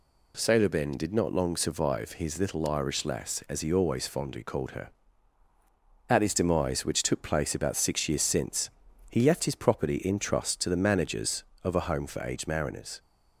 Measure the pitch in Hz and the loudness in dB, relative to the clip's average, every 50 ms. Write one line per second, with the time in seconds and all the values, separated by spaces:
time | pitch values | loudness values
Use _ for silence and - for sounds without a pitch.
0 | _ _ _ _ _ _ - - - - 113 117 104 90 80 80 71 71 69 62 | _ _ _ _ _ _ -8 -4 2 4 6 6 6 4 2 0 -2 -2 -2 -2
1 | 78 82 101 113 95 60 - 92 90 87 85 - - 85 78 - 80 71 65 55 | -4 0 0 0 0 2 0 0 0 0 0 0 -2 -2 0 2 2 2 2 0
2 | 55 - - - 85 78 73 85 98 95 - 78 80 76 76 73 67 69 71 - | -4 -8 -6 -4 -4 -4 0 -2 -2 -2 0 -2 0 0 0 0 0 0 -2 -2
3 | - 73 64 53 50 - - - - - 73 73 80 78 85 95 92 78 65 65 | -2 -4 -4 -4 -6 -6 -8 -8 -6 -6 -6 -4 0 2 4 4 4 4 0 -2
4 | - - - 67 71 67 - 62 57 - - 69 65 62 - 52 50 - _ _ | -4 -4 -4 -4 -4 -4 -8 -10 -10 -4 -4 -4 -4 -4 -8 -10 -12 -12 _ _
5 | _ _ _ _ _ _ _ _ _ _ _ _ _ _ _ _ _ _ - _ | _ _ _ _ _ _ _ _ _ _ _ _ _ _ _ _ _ _ -20 _
6 | _ - 123 107 107 98 - - 90 87 85 80 69 65 65 - - 78 76 - | _ 2 4 4 4 4 2 2 4 4 4 4 2 2 -2 -2 -2 -2 -2 0
7 | - - - - - - 87 78 73 - - 71 73 71 - - - - - - | 0 0 0 -2 0 0 0 2 2 0 -2 -2 -2 -2 0 0 -2 0 0 -2
8 | - - 76 69 - - - 85 65 - - - - - _ _ - - - - | 0 0 0 0 0 2 2 0 0 0 -4 -6 -6 -6 _ _ -20 -20 -20 -20
9 | - - - 113 120 147 175 - - 156 139 _ - - 110 - - 71 73 - | -20 -2 2 4 4 4 4 4 0 -4 -4 _ 2 2 2 2 -2 -2 -2 -2
10 | - 92 98 104 - - - - - - - - - 87 90 87 95 104 101 92 | 0 -2 -2 -2 -2 0 -2 0 0 -2 -4 -4 -2 0 0 2 4 4 4 4
11 | 78 - - 55 55 - - - - _ - _ - 92 85 87 - - 78 73 | 2 0 -2 -4 -2 -4 -4 -6 -8 _ -20 _ -4 0 0 0 0 0 -2 -2
12 | 73 69 - - - 62 64 - - - 78 80 76 64 50 50 - - - - | -2 -6 -6 -6 -6 -6 -6 -6 -4 -4 -2 -2 -2 -4 -6 -10 -12 -14 -16 -16
13 | _ _ _ _ _ _ _ _ | _ _ _ _ _ _ _ _